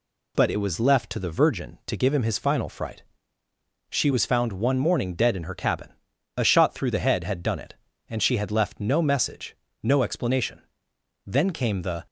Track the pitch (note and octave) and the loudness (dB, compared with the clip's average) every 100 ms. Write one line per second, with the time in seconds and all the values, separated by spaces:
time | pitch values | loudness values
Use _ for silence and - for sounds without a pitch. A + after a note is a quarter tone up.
0 | _ _ _ - A#2 G#2 G2+ E2+ B2 C3+ | _ _ _ 0 2 2 -2 0 2 2
1 | - G#2+ F2+ E2+ D#3 G2 B1+ - - G2+ | 0 -6 -4 2 2 2 -10 -12 -8 -2
2 | B2+ C#3+ A2+ - C#3 D3 D2+ - C#2+ G#1 | 0 2 -2 -2 -2 -2 -4 -6 -8 -8
3 | - _ _ _ _ _ _ _ _ - | -20 _ _ _ _ _ _ _ _ -2
4 | D3 B2 - B2 A#2+ F#2 A#2 C3 D#3 E3+ | 2 2 2 0 0 0 0 2 2 2
5 | F#2 F2 A#2+ G2 E2 F#2 A2+ F2+ - _ | 0 2 0 0 -6 -4 -2 -2 -8 _
6 | _ _ _ - A#2 E3+ D#3 - C3 G2+ | _ _ _ -2 2 4 2 2 -2 0
7 | A#2+ G2 F2 F#2 G2 E2+ - - _ _ | 2 0 -2 -4 -2 -4 -8 -18 _ _
8 | _ A2+ - A2+ G2+ G#2+ G2+ - G#2 D3+ | _ -4 0 0 0 0 0 -2 0 2
9 | D3+ C#3 - - - _ _ _ A2+ C#3 | 2 0 -2 -8 -16 _ _ _ 2 2
10 | A2 - A#2+ C3 - - _ _ _ _ | 2 -2 0 0 -2 -8 _ _ _ _
11 | _ _ - A2+ F#3+ - A#2+ G2 F2+ E2+ | _ _ -2 0 0 0 0 0 -2 -4
12 | - | -6